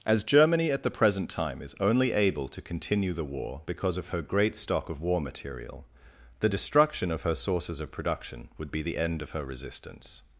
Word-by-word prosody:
"As 110 -1 +3
Germany 155 +6 +6
at 140 - -1
the - - 0
present 100 -4 +2
time - - -4
is 70 0 -9
only 120 +6 +4
able 95 -9 +2
to 70 - -11
continue 95 +2 -1
the 80 -4 -5
war 70 0 -7
because 90 0 -2
of 90 -1 -6
her 85 -2 -3
great 100 +7 +1
stock - - +1
of 80 -3 -7
war 90 0 +1
material 70 -3 -8 0.5
the 110 - +3
destruction 145 - +3
of 80 -1 -3
her 80 - +1
sources 90 -4 +1
of 80 - -7
production - - -5
would 75 -2 -8
be 80 - -3
the 85 +1 -4
end 80 -1 -1
of - - -12
her 75 -3 -5
resistance. 65 0 -7
90 Hz, 200 wpm, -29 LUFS, 75-105 Hz, 0.5 s, Germany